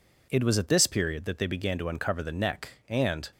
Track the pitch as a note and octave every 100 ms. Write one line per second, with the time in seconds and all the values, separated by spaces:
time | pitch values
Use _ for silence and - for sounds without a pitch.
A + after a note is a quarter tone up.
0 | _ _ _ C3 A#2 G#2+ F2+ F3+ - G#2
1 | E2 D#2 F2+ F2+ F#2+ F2+ G2 F2+ E2+ E2
2 | - F2 D#2+ E2 G#2 - - - _ A#2+
3 | A#2+ D#2 -